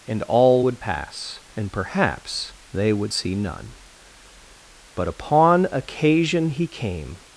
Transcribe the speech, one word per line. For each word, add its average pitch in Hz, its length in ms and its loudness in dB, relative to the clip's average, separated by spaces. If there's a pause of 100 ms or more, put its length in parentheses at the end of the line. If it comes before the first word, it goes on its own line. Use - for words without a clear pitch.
And 113 160 -4
all 127 420 6
would 123 180 0
pass - 600 -8 (160)
and 104 160 -6
perhaps - 800 -4 (200)
they 104 200 2
would 104 200 -4
see 92 240 -4
none. 101 400 -6 (1200)
But 90 120 -2
upon 165 640 4
occasion 160 800 0
he 156 180 -2
came. 87 520 -8 (180)